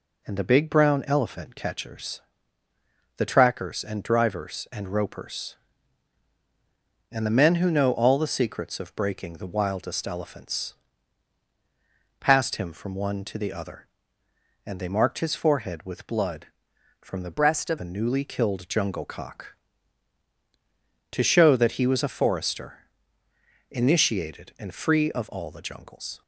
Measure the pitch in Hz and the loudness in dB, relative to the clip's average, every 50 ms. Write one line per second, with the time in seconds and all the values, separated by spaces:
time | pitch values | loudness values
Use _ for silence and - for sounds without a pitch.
0 | _ _ _ _ _ - 101 98 95 104 123 143 160 151 - 156 151 147 143 139 | _ _ _ _ _ -6 -4 -4 2 4 4 4 4 4 4 4 4 6 4 0
1 | - 139 139 147 120 - - 90 80 - - - - 82 - - - - - - | 0 0 0 0 0 -2 -6 -12 -12 -12 -12 -8 -8 -6 -6 -6 -12 -12 -14 -12
2 | - - - - _ _ _ _ _ _ _ _ _ _ _ _ _ _ _ _ | -12 -12 -12 -14 _ _ _ _ _ _ _ _ _ _ _ _ _ _ _ _
3 | _ _ _ - 107 - - 139 127 123 - - 92 87 - - - 104 107 104 | _ _ _ -4 -4 4 8 8 8 8 6 -2 -8 -8 -6 -8 -8 -6 -6 -6
4 | 98 - 117 117 117 110 92 87 76 - - - - _ - 107 101 92 98 104 | 0 2 2 4 4 2 0 -4 -10 -10 -12 -14 -12 _ -8 -8 -6 -2 -2 -2
5 | 104 98 - - - - - - - - - _ _ _ _ _ _ _ _ _ | -2 -2 -4 -12 -12 -10 -10 -12 -12 -12 -16 _ _ _ _ _ _ _ _ _
6 | _ _ _ _ _ _ _ _ _ _ _ _ _ _ _ _ _ _ _ _ | _ _ _ _ _ _ _ _ _ _ _ _ _ _ _ _ _ _ _ _
7 | _ _ 120 117 110 107 110 123 143 165 175 170 180 180 160 151 139 127 123 - | _ _ -6 -2 0 2 4 6 6 6 4 4 2 2 2 4 4 2 2 4
8 | 117 127 135 143 156 143 - - 123 110 - - 85 - - - 92 - _ - | 6 4 6 4 2 -2 0 -2 -2 -2 -2 -8 -8 -8 -8 -10 -10 -8 _ -2
9 | 104 101 98 - - 85 85 78 104 90 90 107 104 98 98 92 - 87 85 - | -2 -2 -2 -4 -8 -10 -8 -8 -10 -4 0 0 0 0 0 -4 -6 -6 -8 -6
10 | - 101 90 87 87 - - 82 - - - - - - - _ _ _ _ _ | -6 -4 -6 -6 -6 -10 -12 -20 -10 -8 -8 -8 -8 -10 -14 _ _ _ _ _
11 | _ _ _ _ _ _ _ _ _ _ _ _ _ _ _ _ _ _ _ _ | _ _ _ _ _ _ _ _ _ _ _ _ _ _ _ _ _ _ _ _
12 | _ _ _ _ - - 135 135 127 - - - 101 85 80 - - 98 95 95 | _ _ _ _ 4 6 6 6 4 -2 -4 -4 -4 -6 -6 -8 -8 -6 -4 -2
13 | 101 101 101 98 98 - - 101 107 98 - 90 82 90 - - - _ _ _ | -2 -2 -2 -4 -6 -6 -6 -4 -4 -4 -4 -6 -8 -10 -12 -16 -20 _ _ _
14 | _ _ _ _ _ _ _ _ _ _ _ _ _ 107 98 90 92 87 95 104 | _ _ _ _ _ _ _ _ _ _ _ _ _ -10 -8 -6 -4 -2 4 4
15 | 117 131 - - 165 156 - - - 156 147 131 - 101 85 80 - 98 90 - | 4 4 2 -2 -4 -4 -4 0 2 2 2 2 0 -6 -8 -6 -8 -10 -10 -10
16 | - - 117 110 101 90 80 76 - _ _ _ _ _ _ _ _ _ _ _ | -8 -4 -2 0 0 -2 -2 -8 -12 _ _ _ _ _ _ _ _ _ _ _
17 | - - - 92 90 87 82 - 147 151 160 - - - 165 151 90 87 90 101 | -12 -8 -8 -6 -6 -6 0 2 2 2 2 2 -4 -4 -4 -4 -4 -6 -4 -2
18 | 110 120 131 139 139 - - - 120 104 98 92 - _ - 110 98 98 90 82 | 0 0 0 -2 -2 -4 0 0 2 2 2 -2 -6 _ -2 0 0 0 -2 -4
19 | 76 - - - 67 - - - - - - _ _ _ _ _ _ _ _ _ | -8 -8 -8 -10 -10 -10 -10 -16 -18 -18 -20 _ _ _ _ _ _ _ _ _
20 | _ _ _ _ _ _ _ _ _ _ _ _ _ _ _ _ _ _ _ _ | _ _ _ _ _ _ _ _ _ _ _ _ _ _ _ _ _ _ _ _
21 | _ _ - - 120 - - 180 165 156 135 113 117 110 - - 127 123 131 123 | _ _ -2 0 0 4 6 8 8 8 8 6 4 2 2 0 2 2 2 0
22 | - - - - 139 117 95 87 - - - - - - - - _ _ _ _ | -2 -4 -2 0 0 2 2 0 -2 -6 -6 -8 -10 -14 -16 -20 _ _ _ _
23 | _ _ _ _ _ _ _ _ _ _ _ _ _ _ - 127 120 131 170 160 | _ _ _ _ _ _ _ _ _ _ _ _ _ _ -2 2 4 4 4 4
24 | - - 113 98 82 78 78 - 80 - _ - 104 95 - - - - 156 156 | 2 0 0 -2 -4 -4 -8 -14 -18 -20 _ -12 -10 -10 -10 -4 0 2 2 2
25 | 151 151 - 123 107 - - 98 85 78 78 85 85 - - - - - - - | 2 0 -2 -4 -6 -4 -6 -8 -8 -8 -10 -10 -12 -12 -12 -12 -14 -18 -16 -14
26 | - - - - _ | -14 -14 -14 -14 _